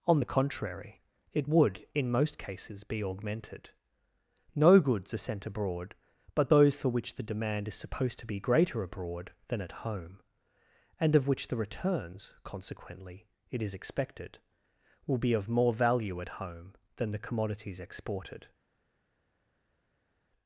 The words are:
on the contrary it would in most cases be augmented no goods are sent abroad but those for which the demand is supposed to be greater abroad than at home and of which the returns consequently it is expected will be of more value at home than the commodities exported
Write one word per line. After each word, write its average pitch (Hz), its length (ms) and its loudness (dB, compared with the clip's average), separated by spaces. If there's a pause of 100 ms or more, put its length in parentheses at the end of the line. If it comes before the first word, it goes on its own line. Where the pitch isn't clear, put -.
on 160 160 6
the 127 60 4
contrary 104 760 -2 (320)
it 143 180 -2
would 147 460 4
in 131 180 0
most 131 260 2
cases 101 460 -10
be 110 180 -4
augmented 104 680 -6 (840)
no 170 260 10
goods 123 340 0
are - 120 -4
sent 101 200 -6
abroad 98 480 -4 (400)
but 147 160 2
those 147 260 8
for - 140 -2
which 120 260 -2
the - 80 -8
demand 107 460 -2
is 104 80 -6
supposed - 420 -4
to - 80 -12
be 101 140 -4
greater 123 420 2
abroad 87 500 -8 (160)
than 107 140 -2
at - 220 -10
home 95 360 -8 (800)
and 156 140 2
of 135 140 6
which - 180 0
the 127 100 -4
returns 107 760 -4 (100)
consequently 92 840 -12 (240)
it 120 100 -4
is 101 100 -2
expected - 680 -8 (640)
will 135 120 0
be 120 140 2
of 104 160 0
more 120 240 4
value 113 480 0
at - 200 -10
home 87 340 -10 (220)
than 113 160 -2
the 107 100 -6
commodities 107 560 -4
exported - 680 -10 (2000)